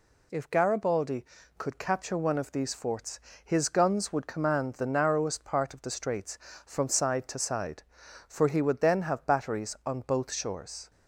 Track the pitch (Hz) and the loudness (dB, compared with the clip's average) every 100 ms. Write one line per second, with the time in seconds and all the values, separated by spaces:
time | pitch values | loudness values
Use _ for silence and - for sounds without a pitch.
0 | _ _ _ 160 - 165 185 220 190 165 | _ _ _ -8 0 4 4 2 2 2
1 | 143 127 - - - _ - - - 185 | 2 -4 -6 -20 -20 _ -8 -6 -2 -2
2 | - 175 160 147 139 139 135 - 127 113 | -2 0 0 0 -2 -2 -4 -4 -4 -4
3 | - - - - - 165 151 180 180 202 | -8 -14 -18 -20 0 0 2 4 4 4
4 | - 151 - 160 156 151 131 120 127 139 | -2 -4 -4 -2 2 2 0 -4 0 2
5 | 156 156 156 - - 143 135 135 123 - | 2 2 0 -4 -2 0 0 -6 -10 -6
6 | 135 110 - - - - - - 135 - | -4 -4 -6 -16 -16 -20 -8 -2 0 2
7 | 135 127 - 131 - 120 87 76 _ - | 2 0 -4 -6 -4 -2 -4 -8 _ -20
8 | - - - - 151 156 143 131 160 185 | -20 -20 -20 2 2 4 2 4 4 4
9 | 165 135 - 139 - 107 107 - - 131 | 0 -2 2 0 2 -4 -4 -6 -6 -6
10 | 123 131 127 - 117 92 - - - _ | 0 0 0 -6 -6 -6 -10 -16 -16 _